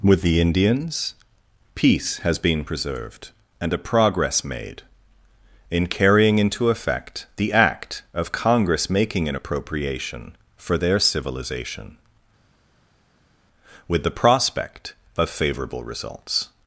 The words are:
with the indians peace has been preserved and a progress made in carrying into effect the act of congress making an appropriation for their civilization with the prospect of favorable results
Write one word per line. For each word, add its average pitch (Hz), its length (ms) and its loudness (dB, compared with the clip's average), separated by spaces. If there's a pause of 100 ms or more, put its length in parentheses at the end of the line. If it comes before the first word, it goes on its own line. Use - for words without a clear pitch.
with 95 200 6
the 85 180 4
indians 101 720 0 (640)
peace - 480 2
has 85 160 0
been 78 260 0
preserved 67 680 -8 (280)
and 85 140 -2
a 90 40 -2
progress 90 680 0
made 55 380 -10 (880)
in 87 180 0
carrying 104 520 4
into 104 300 2
effect - 680 -4
the 101 160 -2
act - 520 0 (100)
of 85 180 -4
congress 110 580 2
making 98 380 0
an 71 80 -2
appropriation 69 1000 -6 (220)
for - 220 -2
their 87 220 2
civilization 64 960 -4 (1900)
with 85 160 0
the 82 80 0
prospect - 840 0 (200)
of 85 140 0
favorable 62 540 -4
results - 680 -8 (180)